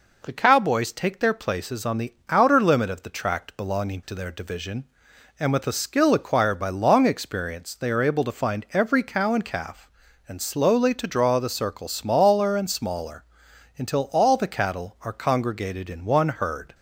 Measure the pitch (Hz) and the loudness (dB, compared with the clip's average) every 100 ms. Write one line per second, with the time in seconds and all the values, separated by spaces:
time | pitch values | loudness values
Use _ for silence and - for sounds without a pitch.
0 | _ _ - - 240 269 180 117 117 - | _ _ -14 2 6 6 4 0 -2 -4
1 | 190 190 226 220 - 90 - 120 117 113 | -4 0 -2 0 -2 -4 -4 -6 -2 -2
2 | 117 _ - 170 254 277 190 135 104 90 | -4 _ 0 4 6 6 6 4 2 -6
3 | - - 98 87 - - 98 98 101 95 | -10 -6 -2 -4 -6 -10 -4 -2 -2 -6
4 | - 95 90 85 92 87 95 110 135 _ | -10 -8 -8 -10 -10 -8 -6 -10 -10 _
5 | _ - _ _ 143 135 131 - - 269 | _ -20 _ _ 0 0 -2 -6 -4 2
6 | 311 220 - 127 107 95 95 95 117 226 | 4 2 2 2 2 0 -4 0 4 4
7 | 254 - - 95 87 85 - - 123 117 | 4 0 -6 -6 -6 -8 -12 -8 -2 0
8 | 135 151 123 - 120 104 - 185 220 262 | 0 0 -4 -2 -4 -4 -2 -2 2 0
9 | 254 190 202 233 - 87 78 - - _ | 0 -2 0 -2 -2 -8 -8 -14 -20 _
10 | - _ - 90 - 147 151 240 247 247 | -20 _ -14 -10 -8 2 2 4 2 -2
11 | 196 123 123 127 123 - 104 - 85 - | -4 2 2 2 -2 -4 -6 -6 -10 -8
12 | 104 127 196 208 202 202 95 - 98 85 | 0 4 6 4 0 -2 -4 -4 -4 -6
13 | 80 73 _ _ _ - _ - 123 143 | -8 -12 _ _ _ -20 _ -10 -2 -2
14 | 135 160 233 262 180 - 98 90 90 _ | 0 2 4 4 0 -2 -2 -2 -10 _
15 | - - - 127 120 107 95 92 90 85 | -12 -4 0 0 0 -4 -6 -6 -10 -8
16 | 95 143 156 - 87 76 - - | 0 2 2 -2 -4 -4 -12 -20